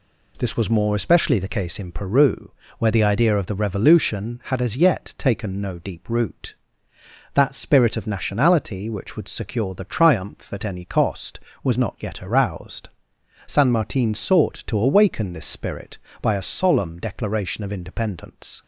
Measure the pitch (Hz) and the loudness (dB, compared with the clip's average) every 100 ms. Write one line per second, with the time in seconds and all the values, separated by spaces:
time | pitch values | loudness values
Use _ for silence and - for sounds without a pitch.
0 | _ _ _ - 123 - 101 110 104 104 | _ _ _ -4 -4 0 0 2 2 0
1 | - - - 113 95 110 90 - 92 - | 2 2 2 0 0 -4 -4 -4 -4 -4
2 | 95 117 143 - - _ - - 113 113 | 0 4 4 2 -12 _ -20 -2 2 4
3 | 104 104 113 104 92 98 104 95 127 170 | 2 4 2 2 0 -2 -2 2 4 6
4 | - 101 107 120 - 123 123 117 180 139 | 4 -2 -6 -8 -6 -2 -2 2 2 2
5 | - - 135 113 104 95 101 87 95 85 | -8 -2 0 0 -2 -4 -4 -6 -8 -10
6 | - 117 110 - - - _ _ _ _ | -4 -2 -2 -4 -18 -18 _ _ _ _
7 | - - - - 135 - - 143 120 113 | -20 -20 -2 2 2 0 4 4 4 0
8 | 107 101 - 104 151 170 - 95 107 110 | -4 -4 -4 0 4 2 0 -8 -6 -6
9 | - - 101 - 104 120 98 92 92 - | -8 -8 -6 -6 -4 -4 -4 -6 -8 2
10 | 165 110 98 - - 101 104 90 87 156 | 4 4 -2 -12 -10 -6 -4 -6 -2 0
11 | 117 - - - - - 135 117 117 - | 0 -2 -8 -8 -20 -6 -2 0 0 -4
12 | 101 - 95 123 110 80 - - - _ | -10 -8 -2 0 0 -4 -12 -14 -16 _
13 | _ _ _ _ - - 131 117 107 139 | _ _ _ _ -2 2 4 2 0 0
14 | 117 104 - 185 117 - - 107 120 185 | 0 0 2 2 2 -2 -4 0 4 4
15 | 214 - 98 85 - - 92 73 - - | 4 2 -6 -2 -4 -2 -4 -6 -10 -18
16 | - - 117 101 - - 185 135 85 85 | -20 -4 0 0 -2 0 2 2 0 -6
17 | 101 - 107 107 95 - 101 98 85 - | -8 -4 -4 -2 -4 -6 -4 -6 -4 -2
18 | 113 87 - _ - - | -2 -4 -10 _ -12 -10